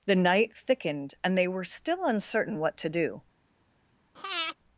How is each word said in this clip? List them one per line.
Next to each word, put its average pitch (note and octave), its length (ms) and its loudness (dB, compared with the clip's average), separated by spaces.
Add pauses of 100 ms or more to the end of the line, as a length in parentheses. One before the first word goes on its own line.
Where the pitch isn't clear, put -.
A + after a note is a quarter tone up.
The G3+ 80 4
night F#3 360 4
thickened D3 600 -4 (100)
and F#3 140 2
they F3+ 100 2
were F#3 160 -4
still F4 420 -2
uncertain A3 520 0
what D#3 200 -2
to E3 120 -6
do. D#3 320 -4 (1600)